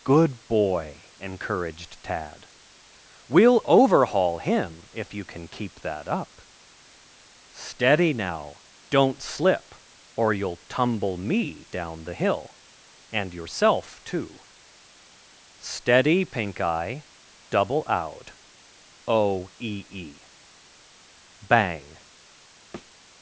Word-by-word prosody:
"Good 140 Hz, -3 st, +3 dB
boy," 90 Hz, -8 st, -1 dB
encouraged 90 Hz, -3 st, -7 dB
Tad. 75 Hz, -1 st, -8 dB, 0.8 s
"We'll 225 Hz, -, +7 dB
overhaul 100 Hz, -, +5 dB
him 80 Hz, 0 st, -2 dB
if 110 Hz, -2 st, -9 dB
you 100 Hz, -2 st, -8 dB
can 85 Hz, 0 st, -13 dB
keep -, -, -11 dB
that -, -, -8 dB
up. -, -, -5 dB, 1.1 s
Steady 150 Hz, +6 st, +2 dB
now. 80 Hz, -, -7 dB, 0.3 s
Don't 135 Hz, -1 st, +3 dB
slip -, -, 0 dB, 0.4 s
or 110 Hz, -1 st, +2 dB
you'll 95 Hz, -4 st, -5 dB
tumble 110 Hz, -7 st, -1 dB
me 115 Hz, -, -3 dB
down 80 Hz, -2 st, -8 dB
the 90 Hz, +1 st, -9 dB
hill -, -, -2 dB, 0.5 s
and 100 Hz, -5 st, -3 dB
yourself, 85 Hz, -1 st, 0 dB
too. -, -, -7 dB, 1.2 s
Steady, 150 Hz, +10 st, +3 dB
Pink 105 Hz, -, -6 dB
eye. 85 Hz, -, -3 dB, 0.4 s
Double -, -, +1 dB
out -, -, -4 dB, 0.7 s
o 100 Hz, -4 st, +1 dB
e 105 Hz, -4 st, -7 dB
e!" 85 Hz, -7 st, -14 dB, 1.2 s
"Bang!" 85 Hz, -10 st, +1 dB
100 Hz, 95 wpm, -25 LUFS, 85-120 Hz, 1.2 s, We'll